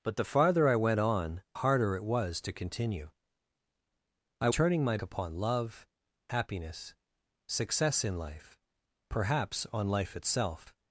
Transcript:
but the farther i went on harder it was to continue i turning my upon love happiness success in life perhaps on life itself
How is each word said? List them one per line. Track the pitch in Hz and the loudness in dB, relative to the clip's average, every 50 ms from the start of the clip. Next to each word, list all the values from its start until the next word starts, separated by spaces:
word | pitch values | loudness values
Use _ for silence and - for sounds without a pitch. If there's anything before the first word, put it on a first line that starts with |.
| _ | _
but | 113 107 | -4 -2
the | - 104 | -2 -4
farther | - - 139 156 180 180 170 151 139 | 2 4 4 4 6 6 6 6 6
i | 123 | 6
went | 113 110 113 110 107 | 6 4 4 4 4
on | 107 113 110 95 85 82 82 90 _ _ _ | 4 2 2 2 0 -2 -6 -8 _ _ _
harder | - - 135 139 131 113 101 95 | -2 0 2 4 4 4 2 0
it | 92 | -2
was | 104 107 117 123 107 87 82 - | -2 -2 0 0 0 -2 -4 -6
to | - - | -6 -8
continue | - - 92 90 - - 117 113 104 82 73 73 _ _ _ _ _ _ _ _ _ _ _ _ _ _ _ _ _ _ _ _ _ _ _ _ _ _ | -6 -6 -8 -6 -4 -4 -2 -2 -4 -6 -8 -12 _ _ _ _ _ _ _ _ _ _ _ _ _ _ _ _ _ _ _ _ _ _ _ _ _ _
i | 123 120 | 2 2
turning | 117 - 156 175 175 165 143 | 4 4 2 2 4 2 2
my | 120 113 107 | 2 0 -2
upon | 98 92 - - 92 82 80 | -4 -6 -4 -6 -6 -4 -4
love | 85 104 113 123 123 117 113 - - - _ _ _ _ _ _ _ _ - | -2 -2 0 0 0 -2 -4 -8 -16 -20 _ _ _ _ _ _ _ _ -4
happiness | 123 120 117 - 101 90 82 82 85 - - - - _ _ _ _ _ _ _ _ _ _ - | -4 -4 -4 -4 -6 -8 -8 -8 -10 -12 -14 -16 -18 _ _ _ _ _ _ _ _ _ _ -8
success | - - 117 - - - 156 151 143 - - | -4 -4 -2 -2 0 0 0 0 0 0 0
in | 107 92 | -2 -2
life | 85 80 76 76 78 - - - _ _ _ _ _ _ _ _ _ _ _ | -2 -4 -6 -10 -12 -16 -20 -20 _ _ _ _ _ _ _ _ _ _ _
perhaps | - 113 98 104 147 147 104 - - - - - - | -2 -2 0 2 0 0 0 -4 -6 -8 -8 -6 -4
on | 110 101 98 | -2 0 2
life | 101 101 95 - - | 2 0 0 -2 -6
itself | 87 - - - 131 113 90 80 - - - _ _ _ _ | -6 -4 -2 0 0 0 -2 -4 -8 -14 -20 _ _ _ _